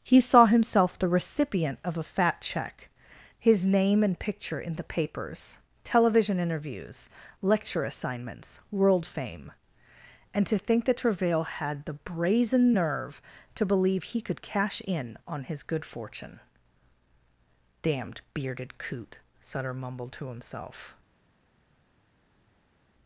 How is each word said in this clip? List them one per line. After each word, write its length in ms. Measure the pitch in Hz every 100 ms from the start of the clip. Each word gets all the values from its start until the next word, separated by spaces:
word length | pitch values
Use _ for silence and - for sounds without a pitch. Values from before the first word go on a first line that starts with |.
He 180 | - 254
saw 240 | - 247
himself 520 | 233 233 226 214 180 -
the 100 | 180
recipient 720 | 175 - - 285 185 156 135
of 140 | 180 160
a 60 |
fat 380 | 160 - 175 -
check, 480 | - 165 113 - - _ - - - _
his 280 | 226 214
name 380 | 190 196 196 208
and 140 | 208 175
picture 420 | - - - 147
in 160 | -
the 80 | 156
papers, 760 | - - 151 - 92 165 - - _ _
television 560 | - 240 226 220 208 185
interviews, 720 | 170 160 151 101 67 - - - - _
lecture 420 | 190 - - 175
assignments, 760 | 127 - 147 120 120 67 - - _
world 340 | 202 196 185
fame... 460 | 165 - 120 82 - - _ _ _ - - - _
And 140 | 202 202
to 100 | 202
think 280 | - 233
that 100 | 240
Travail 480 | 247 240 190 180 165
had 400 | 160 - 147 143
the 80 | 147
brazen 840 | 147 - 165 170 226 240 254 247
nerve 480 | 220 160 135 120 - - - - -
to 100 | 185
believe 380 | 190 185 190
he 180 | - 233
could 200 | - -
cash 380 | - 202 202 - -
in 320 | 170 120 107 -
on 160 | 151
his 220 | 135 147
good 200 | - 160
fortune! 560 | - 131 107 - - - _ _ _ _ _ _ _ _ _ _ _ _ _ _
"Damned 400 | 165 135 107 - _
bearded 440 | - 131 127 127 -
coot!" 400 | - 123 - - _ _
Sutter 320 | - 139 131
mumbled 380 | 127 127 127 123
to 160 | - 135
himself. 680 | 120 - 123 - - - - _ _ _ _ _ _ _ _ _ _ _ _ _ _ _ _ _ _ _ _